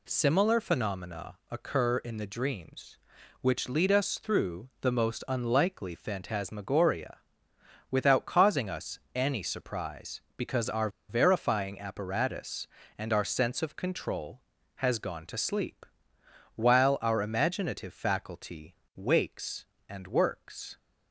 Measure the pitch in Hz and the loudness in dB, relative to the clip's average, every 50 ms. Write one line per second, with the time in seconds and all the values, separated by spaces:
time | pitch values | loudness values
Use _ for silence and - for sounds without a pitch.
0 | _ - - - - 139 156 185 208 214 226 233 - - 170 131 113 101 95 92 | _ -6 -4 2 2 4 4 4 4 4 2 0 2 0 0 0 2 -2 -2 -4
1 | 90 90 85 82 82 - 98 _ _ _ 120 - _ - - 139 123 120 123 123 | -6 -8 -8 -10 -10 -12 -14 _ _ _ -10 -8 _ -2 0 2 2 4 2 0
2 | - 120 117 107 107 98 - 113 123 143 127 92 82 - - - - - - _ | -2 -4 -6 -6 -6 -6 -4 -4 -2 -2 -4 -6 -10 -14 -16 -18 -20 -20 -20 _
3 | _ _ - - - - - _ - 131 127 - - - 127 151 180 190 196 202 | _ _ -20 -20 -20 -20 -18 _ 2 2 2 2 -2 -2 0 2 4 4 4 4
4 | 196 - - - - - 214 175 110 92 85 87 113 - _ _ - 127 123 123 | 2 0 -6 -6 -2 2 2 2 2 2 -2 -6 -10 -14 _ _ 0 2 2 4
5 | 113 113 110 - - - 131 127 120 117 120 135 165 190 _ - 104 90 85 - | 2 2 0 -4 -4 -4 -2 -2 0 2 4 4 4 2 _ -6 -8 -8 -8 -6
6 | - - 101 95 92 - 110 104 101 - 110 104 98 - 135 156 175 156 104 85 | -6 -6 -6 -6 -4 -4 -4 -4 -2 -4 -6 -8 -4 0 2 4 4 4 2 -2
7 | 78 - - - _ _ _ _ _ _ _ _ _ - - - _ _ - 131 | -6 -12 -16 -20 _ _ _ _ _ _ _ _ _ -20 -20 -20 _ _ 0 2
8 | - 139 135 127 - - - 175 190 208 180 143 113 98 85 80 - - - - | 6 6 6 6 4 2 6 6 6 6 4 0 -2 -2 -6 -6 -8 -10 -14 -14
9 | _ _ _ 127 131 143 139 104 87 - - 90 - - - 92 85 78 76 65 | _ _ _ -2 -2 0 -2 -2 -4 -6 -8 -8 -8 -6 -6 -4 -4 -6 -8 -10
10 | - - - - _ _ _ - 131 - - 123 113 113 - 110 110 104 - _ | -12 -12 -14 -14 _ _ _ -8 -6 -2 -2 -2 -2 0 0 0 0 -2 -2 _
11 | _ - 101 117 139 180 190 - - 135 113 104 98 98 101 - 101 98 - - | _ -4 0 4 4 4 4 4 2 0 2 2 0 -4 -6 -8 -10 -10 -6 -6
12 | 98 92 95 107 127 127 - - - - - - - _ - - - - _ - | -6 -2 -2 -2 -2 -2 -4 -6 -8 -8 -10 -10 -10 _ -16 -20 -20 -20 _ -8
13 | 110 113 110 104 101 - - - 123 120 117 - - - - - - 185 180 - | -2 2 2 2 2 0 0 0 0 0 0 -4 -4 -6 -4 -6 -6 -4 -4 -4
14 | - 120 98 85 76 76 110 - _ _ _ _ _ _ _ - - 127 123 110 | -4 -2 -2 -2 -4 -8 -12 -16 _ _ _ _ _ _ _ -2 0 0 0 0
15 | - 95 87 80 82 - - - - - 196 - 151 - _ _ - _ _ _ | -4 -6 -6 -6 -10 -10 -8 -6 -4 -2 -2 -2 -2 -4 _ _ -20 _ _ _
16 | _ _ _ _ _ - - - - _ _ - 110 120 123 127 131 139 139 - | _ _ _ _ _ -20 -20 -20 -20 _ _ 2 6 6 6 8 6 4 2 2
17 | 113 113 113 110 104 107 110 113 135 175 - - 190 147 101 - - 92 - - | 2 0 2 0 0 0 0 2 0 0 0 -2 -4 -4 -4 -4 -8 -10 -10 -4
18 | - 107 98 95 _ - 87 - - - 85 78 78 78 _ _ _ _ _ 95 | 0 0 0 0 _ -8 -12 -12 -10 -12 -10 -12 -12 -16 _ _ _ _ _ -6
19 | 98 113 156 160 - - _ - - - - - - _ _ _ _ - 101 98 | 0 2 4 4 2 0 _ -12 -10 -10 -10 -10 -14 _ _ _ _ -12 -12 -10
20 | 92 90 107 156 185 - - _ _ - - - - - - _ _ _ _ _ | -10 -2 2 2 2 2 0 _ _ -18 -16 -14 -14 -14 -16 _ _ _ _ _
21 | _ _ | _ _